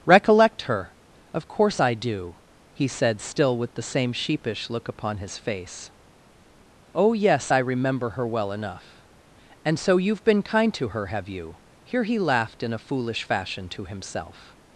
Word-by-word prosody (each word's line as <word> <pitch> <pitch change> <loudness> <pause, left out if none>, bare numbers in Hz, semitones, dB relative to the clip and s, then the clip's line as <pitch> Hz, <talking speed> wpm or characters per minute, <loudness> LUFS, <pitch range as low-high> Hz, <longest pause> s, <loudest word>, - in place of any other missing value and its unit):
"Recollect 215 +5 +8
her? - - -4 0.4
of - - -6
course 210 -2 +2
I 125 -2 +4
do," 100 -7 -6 0.3
he 140 -3 -1
said, 115 -3 0
still 130 0 +1
with 120 0 -5
the 115 - -7
same 125 0 -1
sheepish 120 -8 -3
look 115 0 -6
upon 105 -1 -6
his 95 -1 -9
face. 90 -2 -8 1.0
"Oh 210 +6 +5
yes, 205 - +3
I - - +6
remember 130 -1 -1
her 125 -2 -4
well 115 -3 -2
enough. 105 +1 -10 0.6
And 155 +1 +1
so 185 -2 +4
you've 195 +2 0
been 210 -3 +5
kind 220 +1 +3
to 130 -4 -3
her, 105 -1 -5
have 100 -3 -6
you?" 85 -4 -11 0.3
Here 250 0 -1
he 230 0 -1
laughed 130 - +1
in 120 -2 -3
a - - -4
foolish 115 -3 -4
fashion 95 -2 -3
to 95 +4 -9
himself. 95 0 -11
125 Hz, 170 wpm, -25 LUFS, -, 1.0 s, Recollect